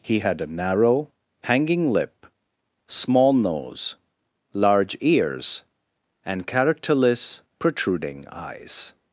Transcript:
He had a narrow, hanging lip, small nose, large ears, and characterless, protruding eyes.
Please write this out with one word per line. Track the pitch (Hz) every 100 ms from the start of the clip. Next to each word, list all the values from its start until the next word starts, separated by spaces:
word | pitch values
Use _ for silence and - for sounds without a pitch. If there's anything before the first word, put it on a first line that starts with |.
He | - 110
had | 98 82
a | 78
narrow, | 82 92 95 117 131 151 _ _ _
hanging | - 123 156 175 156
lip, | 95 67 _ - _ _ _ _ _ _
small | - - 127 131
nose, | 135 98 78 64 - - - _ _ _ _ _
large | 101 101 101 98 -
ears, | 143 151 80 65 - - _ _ _ _ _ _
and | - 92 90
characterless, | 127 135 156 - 139 127 120 - - _ _
protruding | 165 143 - 90 76 69 69
eyes. | - 80 - - - - _ _